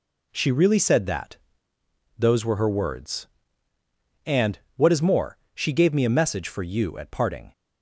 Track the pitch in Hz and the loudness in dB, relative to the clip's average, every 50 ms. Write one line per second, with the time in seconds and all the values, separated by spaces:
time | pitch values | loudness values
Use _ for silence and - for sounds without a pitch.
0 | _ _ _ _ _ _ _ - - 143 123 135 175 202 220 202 - - 156 120 | _ _ _ _ _ _ _ -4 -2 -2 2 4 4 4 4 2 2 2 2 2
1 | 98 92 85 67 - - - _ _ _ _ _ _ _ _ _ _ _ _ _ | 2 -2 -4 -6 -6 -12 -20 _ _ _ _ _ _ _ _ _ _ _ _ _
2 | _ _ _ - 113 117 120 117 107 113 107 98 110 107 101 101 95 78 65 64 | _ _ _ 2 2 2 2 2 0 -2 0 0 0 0 0 0 -2 -2 -4 -8
3 | 67 - - - - _ _ _ _ _ _ _ _ _ _ _ _ _ _ _ | -10 -12 -12 -12 -12 _ _ _ _ _ _ _ _ _ _ _ _ _ _ _
4 | _ _ _ _ _ 151 147 127 113 107 82 - _ _ _ - 143 165 170 135 | _ _ _ _ _ -2 0 2 2 0 -2 -6 _ _ _ 2 4 4 4 2
5 | 156 185 180 120 76 58 - _ _ _ _ - - 160 135 147 170 165 143 147 | 2 0 0 0 -2 -4 -10 _ _ _ _ -6 -6 -2 2 2 2 2 2 0
6 | 131 113 117 143 165 - - 95 85 - - - 92 87 95 113 107 82 - - | 0 2 2 0 0 0 -4 -6 -8 -8 -8 -8 -8 -4 -2 -2 -2 -2 -4 -8
7 | 73 _ - - 123 98 85 62 55 50 _ _ _ _ _ _ | -14 _ -4 -4 -4 -4 -4 -8 -14 -20 _ _ _ _ _ _